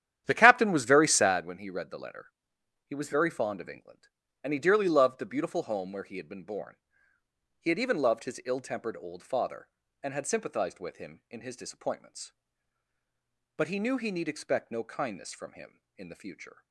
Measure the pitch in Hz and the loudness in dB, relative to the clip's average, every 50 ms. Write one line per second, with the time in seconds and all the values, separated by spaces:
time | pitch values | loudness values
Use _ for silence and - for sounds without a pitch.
0 | _ _ _ _ _ - 135 - 214 240 240 - 233 208 180 147 117 110 139 151 | _ _ _ _ _ -4 4 10 10 10 10 10 4 2 2 0 6 8 8 8
1 | 160 147 - - 110 95 92 87 80 85 90 90 104 98 90 92 82 73 - 73 | 8 6 4 4 6 4 4 2 -2 -6 -12 -12 -12 -8 -8 -8 -8 -8 -12 -14
2 | 64 58 - 50 - - _ _ _ _ _ _ _ _ _ _ _ _ 143 139 | -12 -14 -14 -16 -20 -20 _ _ _ _ _ _ _ _ _ _ _ _ -8 -8
3 | 147 - 147 143 170 165 160 - 117 104 101 87 82 76 73 62 _ - - _ | -6 -2 0 0 0 0 0 -2 -2 -2 -2 -6 -10 -14 -14 -16 _ -20 -20 _
4 | _ _ _ _ _ _ _ _ - 135 151 139 127 175 208 220 202 180 156 143 | _ _ _ _ _ _ _ _ -6 -4 -4 2 4 4 4 4 4 4 6 6
5 | 131 127 - - 127 98 117 139 160 165 - 175 151 - 110 98 92 95 98 98 | 6 6 4 -2 -10 -6 -4 -4 -4 -2 -4 -6 -4 -2 -4 -4 -4 -6 -8 -10
6 | 90 - 101 92 80 76 101 98 82 101 107 95 76 - - _ _ _ _ _ | -10 -8 -10 -10 -10 -10 -14 -14 -10 -8 -8 -8 -8 -10 -16 _ _ _ _ _
7 | _ _ _ _ _ _ _ _ _ _ _ _ _ 160 170 180 254 254 240 160 | _ _ _ _ _ _ _ _ _ _ _ _ _ -2 -2 0 0 -2 0 2
8 | 135 117 113 - - 131 117 - - 123 127 139 123 - 127 110 - 113 98 - | 4 2 2 2 -2 -10 -12 -8 -6 -4 -4 -4 -4 -8 -10 -6 -6 -8 -8 -8
9 | 92 87 85 90 - - - 123 101 - - - - _ _ _ _ _ _ _ | -12 -12 -14 -14 -8 -4 -2 -2 -2 -2 -6 -12 -18 _ _ _ _ _ _ _
10 | - 139 135 147 131 - - 226 - 151 - 117 95 85 - - 92 80 - - | -10 -6 -6 -6 -4 -2 -4 -4 -4 -4 -2 -2 -2 -2 -4 -10 -12 -12 -10 -12
11 | 92 76 80 - _ _ - 117 110 127 120 - 92 - - _ - 139 110 - | -16 -16 -16 -20 _ _ -18 -14 -14 -14 -14 -12 -14 -16 -16 _ -6 -6 -6 -6
12 | - - _ - - - _ _ _ _ _ _ _ _ _ _ _ _ _ _ | -10 -20 _ -18 -18 -18 _ _ _ _ _ _ _ _ _ _ _ _ _ _
13 | _ _ _ _ _ _ _ _ _ _ _ - 156 147 196 202 208 247 269 247 | _ _ _ _ _ _ _ _ _ _ _ -4 -4 -2 -2 -4 -2 -2 -4 -2
14 | 226 220 185 170 170 160 147 - - - 139 113 - _ 117 117 113 - - - | -4 -4 -4 -4 -4 -6 -6 -8 -4 -2 -2 -2 -2 _ -8 -8 -8 -8 -8 -6
15 | 147 120 98 80 55 - - - - - - 82 71 55 _ _ _ _ _ - | -6 -6 -8 -12 -14 -16 -14 -14 -16 -16 -16 -18 -20 -20 _ _ _ _ _ -18
16 | 98 85 82 - - 98 76 - - - - _ _ _ | -16 -16 -16 -14 -14 -16 -16 -16 -20 -20 -20 _ _ _